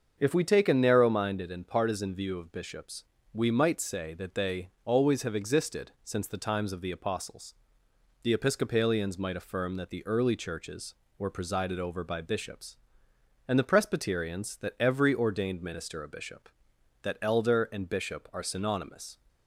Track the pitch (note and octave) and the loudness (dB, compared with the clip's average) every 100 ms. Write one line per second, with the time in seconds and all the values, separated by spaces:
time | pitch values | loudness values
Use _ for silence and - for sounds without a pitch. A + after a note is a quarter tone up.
0 | _ _ C#3 F3 E3+ G#3 G3 C3 B2+ B2 | _ _ 2 2 4 4 6 4 8 8
1 | A#2+ A2 G2 F#2+ F2 F2+ F2+ A#2 A2+ G#2 | 8 4 0 -4 -6 -10 -2 0 2 0
2 | G2 F#2 G2 F#2 E2 F2+ E2 D#2+ - - | -4 -4 -4 -4 -8 -12 -10 -14 -14 -18
3 | _ _ _ G#2+ A#2 A#2 D#3+ - - F#2+ | _ _ _ 0 2 4 2 0 -6 -6
4 | D#2+ E2 F#2 - G2 F#2 F2 _ - B2 | -6 -8 -6 -2 -2 -2 -8 _ 2 4
5 | C#3+ C3+ B2 G#2+ G2+ D3 - D2 - _ | 4 2 -2 -4 0 0 0 -10 -12 _
6 | - G#2+ - F#2+ - G#2+ G#2 F#2 F#2 E2+ | -6 -6 -4 -6 -2 -2 -2 -4 -6 -6
7 | G2+ F2+ - - - _ _ _ _ _ | -4 -6 -8 -14 -20 _ _ _ _ _
8 | _ _ A#2 A2 C3+ - B2+ A#2 A2+ A2+ | _ _ 0 2 0 0 0 2 4 2
9 | G2 F#2 F#2 F2+ - F#2+ F2+ F#2 F2 F2+ | 0 -2 -4 -4 -6 -4 -2 -4 -8 -8
10 | - A2+ B2 A2 - D#2+ - D#2+ - _ | -2 2 2 0 -4 -8 -8 -12 -14 _
11 | _ _ G2 - F2 F#2+ F#2 F2+ F2+ F2 | _ _ -6 -4 -4 -2 -2 -2 -4 -6
12 | E2+ E2+ D#2+ G#2 - - - - _ _ | -6 -6 -2 -4 -4 -14 -18 -20 _ _
13 | _ _ _ _ - B2+ B2+ G3 G#3 F3+ | _ _ _ _ 0 2 6 4 4 -4
14 | - F2+ E2 F2 G#2 - G2+ - B2 C3 | -2 -2 -2 -6 -8 -6 -8 2 2 4
15 | C#3+ A#2+ A2+ G2 F#2+ F2+ F2 E2 - D#2+ | 2 4 0 0 -2 -2 -6 -8 -8 -10
16 | D2+ - - - - _ _ _ _ _ | -10 -12 -12 -14 -20 _ _ _ _ _
17 | G2+ - G#2+ A2+ A2+ A#2 A2 G2+ F2 G2 | -8 -2 2 4 6 4 2 -4 -4 -4
18 | - D#2 - F#2 - F#2 G#2 G2+ D2+ - | -4 -10 -10 -8 -6 -4 -2 -2 -6 -14
19 | - - _ _ | -18 -18 _ _